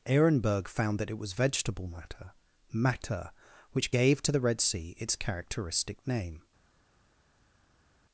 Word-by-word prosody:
Ehrenberg 130 - +4
found 105 -3 -1
that 110 -1 -4
it 110 - -6
was 105 -3 -7
vegetable 100 -4 0
matter 85 -2 -15 0.4
matter 120 +2 -1 0.4
which 130 -2 0
gave 135 +3 +5
to 150 - +3
the 145 - +3
Red 120 -3 +1
Sea 85 -4 +2
its - - 0
characteristic 100 - -3
name. 90 -11 -5
110 Hz, 125 wpm, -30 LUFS, 95-130 Hz, 0.4 s, gave